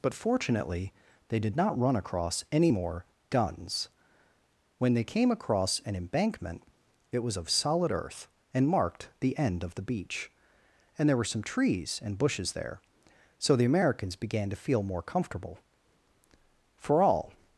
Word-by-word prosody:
But -, -, 0 dB
fortunately 105 Hz, -, -1 dB, 0.4 s
they 115 Hz, -, 0 dB
did 110 Hz, -1 st, -2 dB
not -, -, +2 dB
run 130 Hz, +2 st, +4 dB
across 90 Hz, -4 st, -2 dB
any 165 Hz, +3 st, +6 dB
more 85 Hz, 0 st, -1 dB, 0.3 s
"guns." -, -, -1 dB, 0.9 s
When 125 Hz, -1 st, +4 dB
they 115 Hz, -1 st, +2 dB
came 235 Hz, -, +3 dB
across 95 Hz, -, +1 dB
an 100 Hz, -, -6 dB
embankment 90 Hz, -, -2 dB, 0.5 s
it 125 Hz, -, -1 dB
was 120 Hz, -4 st, -2 dB
of 85 Hz, -2 st, -7 dB
solid 165 Hz, +3 st, +3 dB
earth -, -, -5 dB, 0.3 s
and 130 Hz, +2 st, +4 dB
marked -, -, 0 dB
the 130 Hz, 0 st, 0 dB
end 95 Hz, -, 0 dB
of 90 Hz, 0 st, -7 dB
the -, -, -8 dB
beach. 100 Hz, -3 st, -5 dB, 0.7 s
And 150 Hz, -1 st, +4 dB
there 135 Hz, -, +5 dB
were 115 Hz, -, +1 dB
some 110 Hz, -2 st, -2 dB
trees 260 Hz, -, 0 dB
and 105 Hz, -3 st, -6 dB
bushes 100 Hz, -11 st, +1 dB
there, -, -, -8 dB, 0.6 s
so 145 Hz, -, +5 dB
the 120 Hz, -, +5 dB
Americans 120 Hz, -, +2 dB
began 105 Hz, -2 st, -3 dB
to 100 Hz, -, -5 dB
feel 125 Hz, -1 st, 0 dB
more 90 Hz, -3 st, -5 dB
comfortable. 180 Hz, 0 st, -4 dB, 1.2 s
For -, -, +4 dB
all -, -, +3 dB
115 Hz, 155 wpm, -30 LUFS, 95-145 Hz, 1.2 s, any